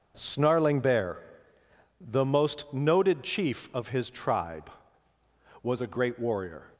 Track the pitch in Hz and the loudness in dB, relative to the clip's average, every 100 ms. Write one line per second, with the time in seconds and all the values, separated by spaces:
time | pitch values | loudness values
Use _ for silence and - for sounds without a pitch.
0 | _ - - - 151 165 156 143 131 120 | _ -12 -8 2 4 4 4 2 2 2
1 | 90 - - - _ _ _ _ _ _ | 0 -8 -14 -20 _ _ _ _ _ _
2 | 120 127 135 143 151 - - 135 147 175 | -4 0 2 4 2 -2 -8 0 4 4
3 | 190 160 - - 165 113 - 127 107 131 | 4 0 -4 -2 -2 -4 -6 -8 -4 -4
4 | 117 - - 107 85 80 76 - _ _ | -4 -6 -2 -2 -2 -10 -14 -20 _ _
5 | _ _ _ _ _ - 117 123 120 110 | _ _ _ _ _ -8 -4 -4 -4 0
6 | 123 120 117 104 90 78 - | -2 0 -2 -2 -4 -12 -18